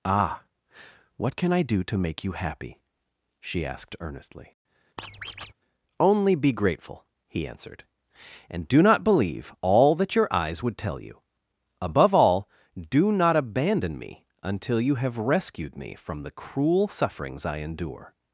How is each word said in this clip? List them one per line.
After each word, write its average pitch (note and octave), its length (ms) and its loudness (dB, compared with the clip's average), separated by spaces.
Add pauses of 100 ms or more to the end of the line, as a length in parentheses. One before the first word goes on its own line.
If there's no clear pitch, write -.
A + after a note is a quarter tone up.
'Ah! G2 400 0 (720)
What A#2+ 180 -2
can F3 180 0
I F3+ 80 2
do A2 220 0
to G#2 140 -2
make E2+ 260 -2
you G2 80 -4
happy?' D2 480 -8 (600)
she E2+ 260 -4
asked - 340 -10
earnestly. - 560 -14 (1400)
'Only G3 360 4
be C#3 160 2
grateful,' G2 540 -2 (220)
he D#2 200 -6
answered, - 360 -16 (640)
'and F2 200 -8
do C#3 120 6
not G3+ 240 6
believe G#2 480 2 (100)
all B2 340 6
that F#3 180 -4
your A3 160 2
eyes F2 320 -2
would A#2+ 160 -4
tell D#2 220 -6
you. G#1+ 220 -18 (600)
Above G2 320 4
all, G2+ 340 4 (420)
do F#3 220 4
not E3+ 240 2
abandon B2+ 640 -2
me G#1+ 280 -14 (180)
until G2+ 360 -2
you C3 160 0
have A#2+ 220 -4
rescued A2+ 580 -2
me C2 200 -12
from D2+ 260 -8
the C#2+ 100 -10
cruel F3 560 0
sufferings C#2+ 560 -4
I D2+ 140 -2
endure.' D#2 560 -8 (200)